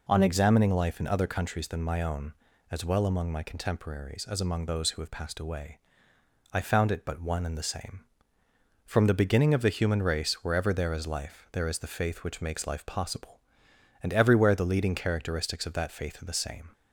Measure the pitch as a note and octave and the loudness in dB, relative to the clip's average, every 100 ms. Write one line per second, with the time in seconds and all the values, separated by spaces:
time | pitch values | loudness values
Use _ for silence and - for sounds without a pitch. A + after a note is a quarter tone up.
0 | - G2 G2 F2+ G2+ A2 G#2 F2+ E2+ - | 4 4 6 6 6 6 6 4 0 -2
1 | E2 G2 F#2 - F2 E2+ D#2+ E2 E2 E2+ | -2 0 0 0 -4 -6 -6 -4 -2 -2
2 | E2 D2 C#2+ - _ _ _ E2 E2+ F#2+ | -2 -4 -8 -14 _ _ _ -8 -2 0
3 | G2+ F#2 E2+ D#2 D#2 E2 - F2 - D2 | 2 0 -2 -4 -6 -6 -6 -6 -8 -10
4 | C#2 - - G2+ F2+ E2+ E2 E2 D#2+ - | -10 -12 -8 -4 -2 -2 -4 -2 -4 -6
5 | D#2+ - D2+ - D#2+ D#2 D2 - _ _ | -10 -10 -12 -10 -10 -10 -12 -18 _ _
6 | _ _ _ _ _ F#2+ - G#2+ G#2+ F2+ | _ _ _ _ _ -6 2 2 4 0
7 | - D2+ E2+ F2 E2+ D#2+ - - - F#2 | -4 -8 -4 -2 -2 -4 -6 -8 -12 -16
8 | _ _ _ _ _ _ _ _ _ A2+ | _ _ _ _ _ _ _ _ _ 4
9 | G#2 G2 F#2+ A2+ D3+ C#3+ A2 - G#2+ G#2 | 4 4 4 6 6 4 2 2 2 2
10 | F#2 D#2 D2+ - F2 E2+ G2+ F2+ E2+ D#2+ | 2 0 -2 -4 0 0 0 0 0 -2
11 | D#2+ D#2 C#2 - _ F#2+ E2 - - - | -4 -6 -8 -16 _ -4 -4 -4 -10 -4
12 | E2+ - F2 - E2 D#2 - C#2+ - - | -4 -4 -8 -6 -6 -6 -6 -8 -6 -6
13 | F2+ - - - _ _ _ _ _ _ | -6 -8 -12 -20 _ _ _ _ _ _
14 | F2 G2 A2+ A#2 G#2+ G2 F2+ F#2+ F#2+ F2 | -2 4 6 8 6 4 2 2 0 -2
15 | F2+ E2 - E2 - - F2 E2 E2 - | -2 -4 -4 -6 -6 -6 -6 -6 -6 -8
16 | D2+ - E2+ E2 - - D#2 _ _ | -10 -10 -8 -6 -6 -10 -18 _ _